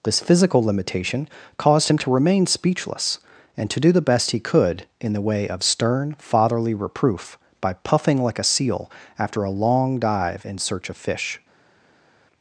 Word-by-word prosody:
This 110 0 +2
physical 175 -8 +4
limitation 100 +5 -3 0.3
caused 150 +1 +4
him 155 -1 +4
to 135 - -2
remain 175 +9 +4
speechless 175 +1 -1 0.4
and 110 -2 -5
to - - -2
do 165 +3 +7
the 180 0 +4
best 125 -5 +2
he - - -2
could - - +1 0.2
in 110 - -3
the 105 - -3
way 100 -2 -2
of 90 +2 -7
stern 130 +6 +1
fatherly 115 -2 +1
reproof 100 -1 -3 0.2
by 95 - -2
puffing 150 - +1
like 120 -3 -2
a - - -4
seal - - +1 0.3
after 105 - -3
a 100 - -3
long 125 +6 +1
dive 100 -4 -2
in 100 -3 -10
search - - -4
of - - -12
fish. - - -5
115 Hz, 170 wpm, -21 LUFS, 105-150 Hz, 0.4 s, do